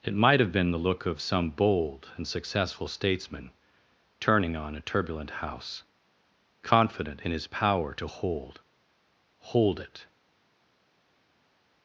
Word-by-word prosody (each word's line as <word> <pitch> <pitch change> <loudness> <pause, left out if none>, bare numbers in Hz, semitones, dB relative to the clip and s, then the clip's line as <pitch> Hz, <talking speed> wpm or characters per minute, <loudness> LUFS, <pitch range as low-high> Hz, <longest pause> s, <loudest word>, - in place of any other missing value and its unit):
It 100 - -3
might 125 +7 +8
have 115 -8 +4
been 90 -2 +3
the 85 - -2
look 90 +2 -1
of 85 -5 -2
some 85 0 0
bold 85 -6 +1
and - - -7
successful - - -2
statesman 95 -10 -3 0.7
turning 95 -7 +3
on 75 -1 -7
a 75 - -10
turbulent 80 -4 -3
House, - - -8 0.8
confident 110 - +3
in 85 - -3
his 80 -1 -3
power 95 -9 +1
to - - -6
hold - - -6 0.8
hold 105 -7 +2
it. - - -14
90 Hz, 125 wpm, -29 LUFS, 80-100 Hz, 0.8 s, might